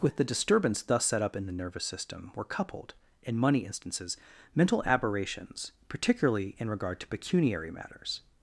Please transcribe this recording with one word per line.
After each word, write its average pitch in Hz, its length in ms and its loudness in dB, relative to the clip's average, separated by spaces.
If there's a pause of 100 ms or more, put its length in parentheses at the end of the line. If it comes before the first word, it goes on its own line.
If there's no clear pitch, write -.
With 147 140 2
the - 80 2
disturbance 135 580 2
thus 120 240 2
set 110 180 2
up 104 140 0
in 98 100 -4
the 92 80 -6
nervous 90 320 -6
system - 500 -10
were - 100 -4
coupled, - 500 -6 (280)
in 117 140 -2
money 127 280 4
instances, - 520 -8 (380)
mental 180 320 4
aberrations, 104 880 0 (160)
particularly 110 680 2
in 110 140 -4
regard 95 300 -4
to - 60 -10
pecuniary 104 640 0
matters. - 500 -12 (220)